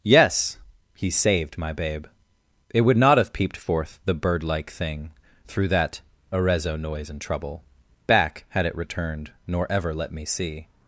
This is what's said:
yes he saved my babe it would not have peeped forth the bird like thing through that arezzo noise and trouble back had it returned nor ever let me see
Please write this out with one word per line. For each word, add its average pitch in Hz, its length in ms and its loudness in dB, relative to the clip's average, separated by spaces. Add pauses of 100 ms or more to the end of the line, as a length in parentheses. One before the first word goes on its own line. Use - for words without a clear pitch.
yes 127 540 4 (380)
he 92 160 -2
saved 87 460 0
my 80 160 -6
babe 78 340 -6 (680)
it 117 100 4
would 117 140 6
not 135 200 8
have 110 160 2
peeped - 240 -2
forth - 480 -4
the 92 100 2
bird 82 300 0
like 78 260 -4
thing 78 400 -8 (380)
through 98 200 0
that 85 320 0 (300)
arezzo 87 460 0
noise 76 320 -6
and 73 120 -12
trouble 73 440 -8 (420)
back 98 440 2
had 92 140 0
it 82 120 -2
returned 80 560 -6 (120)
nor 87 240 -2
ever 87 240 -2
let 78 200 -6
me 78 120 -10
see 78 440 -6 (180)